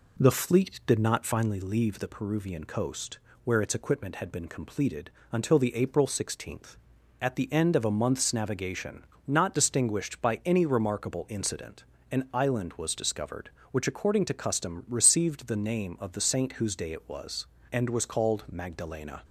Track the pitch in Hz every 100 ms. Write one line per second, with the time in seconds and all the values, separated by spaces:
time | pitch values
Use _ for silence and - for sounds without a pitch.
0 | _ - 131 - - 180 190 - - 110
1 | 110 117 - 113 110 98 95 110 113 98
2 | 95 - 104 107 95 82 76 - 78 -
3 | - - - - - 117 101 110 - -
4 | 95 - 92 87 87 - 78 - 139 76
5 | - - - 113 - 156 123 117 127 151
6 | 139 - - - - - - - - -
7 | _ _ 127 - 127 151 170 160 110 104
8 | 123 131 - 117 107 95 92 90 78 -
9 | - - - 147 190 151 - 143 120 104
10 | - - 120 113 175 180 165 123 107 104
11 | 104 85 - 104 - - - - - _
12 | _ 131 131 123 139 123 87 - 80 -
13 | - - 73 - - _ - 131 175 -
14 | 202 208 175 - 110 - 90 85 - 120
15 | - 165 170 143 123 104 104 113 95 -
16 | 95 98 - 131 131 - 110 - 85 80
17 | - 71 - - - - - 120 120 117
18 | - - 110 107 - 87 87 85 82 78
19 | 76 - -